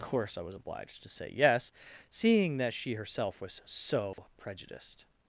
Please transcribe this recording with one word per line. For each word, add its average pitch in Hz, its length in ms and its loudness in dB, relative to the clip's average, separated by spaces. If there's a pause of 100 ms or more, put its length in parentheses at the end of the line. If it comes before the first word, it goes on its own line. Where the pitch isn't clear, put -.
course - 360 -2
I 87 40 -6
was 87 140 -8
obliged - 500 -12
to - 60 -14
say - 260 -8
"yes" 123 360 6 (380)
seeing 202 480 6
that 123 160 0
she 123 200 -4
herself 107 480 -4
was - 240 -10
so - 600 -2 (120)
prejudiced. - 680 -14 (220)